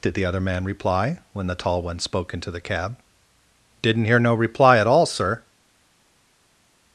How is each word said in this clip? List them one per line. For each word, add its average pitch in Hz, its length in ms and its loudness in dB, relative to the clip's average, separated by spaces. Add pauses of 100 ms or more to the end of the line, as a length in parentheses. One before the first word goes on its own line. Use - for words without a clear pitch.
"Did - 140 -2
the 98 100 -2
other 92 160 -2
man 92 240 -4
reply 101 540 -2 (120)
when 98 140 -8
the 90 80 -4
tall 87 300 -4
one 85 160 -8
spoke - 340 -6
into 87 160 -10
the 87 120 -12
cab?" 98 360 -6 (840)
"Didn't 113 220 0
hear 120 140 4
no 120 140 2
reply 117 460 4
at 104 80 2
all, 151 180 4
sir." 104 380 -4 (1500)